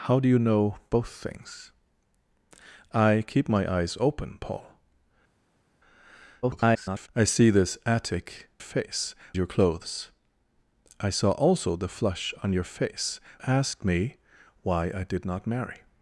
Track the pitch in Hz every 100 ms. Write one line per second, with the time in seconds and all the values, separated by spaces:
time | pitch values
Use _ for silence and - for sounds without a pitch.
0 | - 131 127 123 113 107 104 - _ 117
1 | 113 - - - - - - _ _ _
2 | _ _ _ _ _ - - - _ 117
3 | 110 107 110 135 143 107 85 90 87 -
4 | 127 - - 98 - 98 - _ _ _
5 | _ _ _ _ _ _ _ _ _ _
6 | - - - _ 127 - 117 113 - 98
7 | - - 104 - 117 101 90 - - 113
8 | - 87 - - - _ - 135 - -
9 | - - - 92 90 - 92 82 - -
10 | - _ _ _ _ _ _ _ _ _
11 | 101 - 101 - 151 185 - 85 92 -
12 | 107 87 - - 101 92 87 - 135 -
13 | - - - - - 131 139 - 98 87
14 | 113 - _ _ - _ 98 85 85 95
15 | 92 92 92 92 110 120 117 - _ _